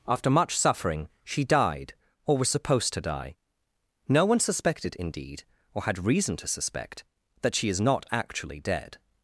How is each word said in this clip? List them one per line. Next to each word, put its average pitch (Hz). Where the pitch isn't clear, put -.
After 127
much 156
suffering 80
she -
died, 92
or 147
was 127
supposed -
to -
die. 71
No 151
one 226
suspected, -
indeed, 73
or 104
had 92
reason 151
to -
suspect, -
that 123
she 110
is 92
not 127
actually 76
dead. 80